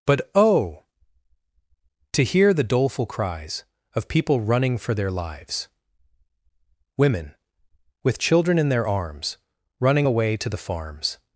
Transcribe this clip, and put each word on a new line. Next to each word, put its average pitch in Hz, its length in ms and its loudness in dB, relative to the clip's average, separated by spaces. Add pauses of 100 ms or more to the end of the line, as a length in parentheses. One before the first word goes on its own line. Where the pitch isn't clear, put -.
But 139 280 0
oh! 175 500 2 (1300)
to 143 100 2
hear 190 300 4
the 151 100 4
doleful 127 420 0
cries 85 600 -6 (300)
Of - 140 -4
people 151 320 0
running 123 380 0
for 117 160 -4
their 101 160 -2
lives! 85 580 -8 (1300)
Women, 101 380 0 (680)
with 131 140 0
children 170 400 2
in 151 100 2
their 120 200 0
arms, 82 500 -4 (420)
Running 143 260 2
away 113 340 0
to 117 120 -6
the 90 80 -4
farms! 78 600 -8 (160)